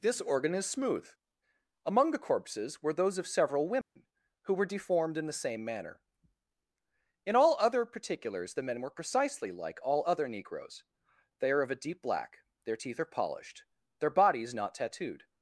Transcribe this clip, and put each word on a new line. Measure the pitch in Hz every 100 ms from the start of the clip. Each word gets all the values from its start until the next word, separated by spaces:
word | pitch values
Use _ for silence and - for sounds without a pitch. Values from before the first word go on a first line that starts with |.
This | 208 240
organ | 160 139 151
is | 185
smooth. | - - 262 104 - _ _ _ _ _ _ _
Among | - 208 311
the | -
corpses | - 107 - 107 107 -
were | 151
those | 156 190 185
of | -
several | - 147 143 165
women, | 254 - - _ _ _ _
who | -
were | 190
deformed | 196 196 - 175 160
in | 156 156
the | 151
same | 135 110
manner. | 113 110 85 - _ _ _ _ _ _ _ _ _ _ _ _
In | -
all | 233 320 269
other | 220 240
particulars, | 233 - - - 113 95 90
the | -
men | 131 120
were | 135
precisely | - 165 254 277 - -
like | 87 82 -
all | 127 147 170
other | 165 139
negroes. | 107 - 76 71 - _ _ _ _ _ _
They | 131
are | 139
of | 127
a | 131
deep | 151 180
black, | 127 85 60 - _ _
their | - 110
teeth | 131 117
are | 160
polished, | - 87 69 - - _ _ _ _
their | 151
bodies | 180 196 135 117
not | 120 101 -
tattooed. | 120 - 151 73 - _